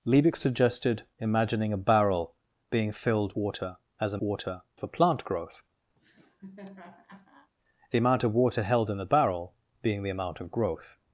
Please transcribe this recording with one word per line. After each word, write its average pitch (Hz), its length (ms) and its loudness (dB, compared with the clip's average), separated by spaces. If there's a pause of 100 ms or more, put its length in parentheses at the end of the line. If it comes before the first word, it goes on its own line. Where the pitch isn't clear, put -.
Liebig 143 320 4
suggested 120 680 0 (160)
imagining 110 520 0
a 104 60 -2
barrel 98 560 2 (380)
being 107 200 0
filled 104 440 -2
water 98 420 -4 (220)
as 104 140 -2
a 101 60 -4
water 98 420 -4 (120)
for - 120 -8
plant 165 360 2
growth: 85 380 -6 (2250)
the 120 60 0
amount 123 260 2
of 110 100 0
water 120 300 2
held 110 260 2
in 101 80 -4
the 95 80 -4
barrel 95 500 0 (260)
being 104 200 -2
the 98 100 -2
amount 92 280 -6
of 87 100 -10
growth. 101 460 -4 (180)